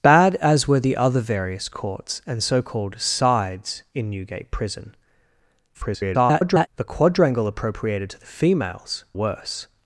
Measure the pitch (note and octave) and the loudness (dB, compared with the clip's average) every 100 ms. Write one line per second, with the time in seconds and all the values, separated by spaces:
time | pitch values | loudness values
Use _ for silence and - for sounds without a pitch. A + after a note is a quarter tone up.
0 | C#3+ D#3+ F#3 F#3 D3+ D3+ C#3 C#3 C3 B2 | 8 8 6 4 2 2 4 2 2 2
1 | C3 B2+ A2+ G#2 F#2 F#2 - - G#2 F#2+ | 2 0 -2 -4 -4 -6 -10 -8 -8 -8
2 | - - - A#2 - B2+ B2 A#2 G2+ - | -10 -12 -8 -6 0 0 0 -6 -6 -6
3 | - - B2+ A#2+ F#2+ F#2 - - _ C#3+ | -4 0 2 2 0 -8 -12 -14 _ -6
4 | G#2+ G2 F#2+ F#2+ - - G#2+ - G#2 _ | -6 -6 -8 -12 -10 -6 -6 -8 -14 _
5 | _ _ _ _ _ _ _ _ - G2+ | _ _ _ _ _ _ _ _ -8 -4
6 | G2 F#2 B2 - F3+ F3+ - - - - | -2 2 4 4 2 2 0 -4 -10 2
7 | D#3+ F3+ D#3 B2 G#2+ G2+ A2+ G#2 A2+ G#2 | 2 4 2 2 -2 -2 -6 -4 -4 -4
8 | F#2+ - - - E3 F3+ F#2 F#2 - - | -6 -12 -20 0 2 2 -2 -8 -12 -12
9 | _ F#2 G#2+ - - - - _ | _ -4 -4 -4 -10 -12 -14 _